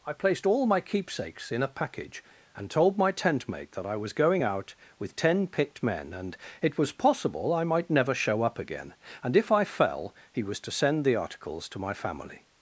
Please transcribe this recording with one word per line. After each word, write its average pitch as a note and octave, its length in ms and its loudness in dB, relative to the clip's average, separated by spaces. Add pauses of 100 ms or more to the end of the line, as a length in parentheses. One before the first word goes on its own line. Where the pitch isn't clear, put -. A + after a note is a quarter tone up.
I D3+ 100 -6
placed F#3+ 340 2
all B3 180 4
my G3 160 4
keepsakes - 680 -6
in A#2 100 0
a C3+ 60 2
package, - 560 -8 (320)
and G2+ 160 -10
told F#3+ 260 4
my F#3+ 140 4
tent D#3+ 360 0
mate D2 260 -8
that F#2 120 -6
I G2+ 100 -4
was G#2+ 180 -6
going E3 300 4
out G2+ 320 -2 (240)
with - 180 -8
ten F3+ 300 4
picked - 380 -2
men, E2 300 -2
and F#2 240 -8 (240)
it D#3 160 0
was D3 160 0
possible C#3+ 580 0
I E3+ 140 0
might E3+ 260 0
never C3+ 240 4
show A2 280 0
up - 180 0
again, D2 340 -10 (300)
and B2+ 120 0
if A3 140 4
I G#3 140 4
fell D#2+ 500 -2 (180)
he A2+ 120 -2
was G2+ 160 -6
to - 100 -10
send D3 340 0
the B2+ 120 4
articles E2 540 -6
to G2 100 -10
my G2 140 -4
family. - 520 -8 (160)